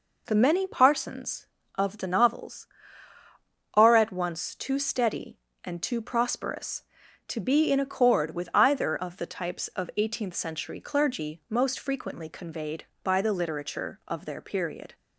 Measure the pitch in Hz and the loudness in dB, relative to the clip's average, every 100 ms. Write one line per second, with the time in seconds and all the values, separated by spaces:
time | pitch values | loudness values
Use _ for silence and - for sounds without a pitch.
0 | _ _ - 214 254 359 381 - 262 294 | _ _ 0 4 4 4 -2 6 6 6
1 | - - - - _ _ _ - 202 214 | -6 -10 -10 -12 _ _ _ -2 -2 -2
2 | 185 185 233 - - - - _ - - | -2 4 2 2 -12 -14 -20 _ -20 -20
3 | - - - _ _ _ _ - 226 233 | -20 -20 -20 _ _ _ _ 6 8 8
4 | 220 180 175 165 - - - 269 - - | 4 0 -2 -4 -10 -10 -4 -2 -2 0
5 | 175 151 - - _ _ - 175 - 233 | 0 -2 -8 -16 _ _ -8 -6 -4 -4
6 | 220 240 247 - - - - - _ _ | -2 -2 -2 -2 -6 -6 -8 -10 _ _
7 | - _ - 233 190 294 294 277 269 - | -20 _ -8 -4 2 2 4 2 0 2
8 | 247 196 156 175 180 196 247 285 147 156 | 4 4 2 -4 0 4 4 4 0 -2
9 | 180 175 170 - 180 - - - 180 - | -4 -6 -10 -6 -6 -6 -8 -6 -4 -2
10 | 220 - 196 - 170 156 - 156 - 285 | -2 -2 -6 -4 -6 -6 -8 -10 -2 0
11 | 294 214 151 156 _ 226 262 - - 269 | 2 0 -6 -8 _ 0 0 -2 -4 -4
12 | - 165 160 - 170 160 151 160 - _ | -6 -8 -10 -8 -8 -6 -6 -8 -10 _
13 | 190 185 214 190 165 151 147 - - 202 | 0 2 2 0 0 -2 -4 -6 -6 -8
14 | - 160 170 143 - 190 165 143 - - | -8 -6 -6 -10 -4 -4 -2 -6 -14 -18
15 | _ | _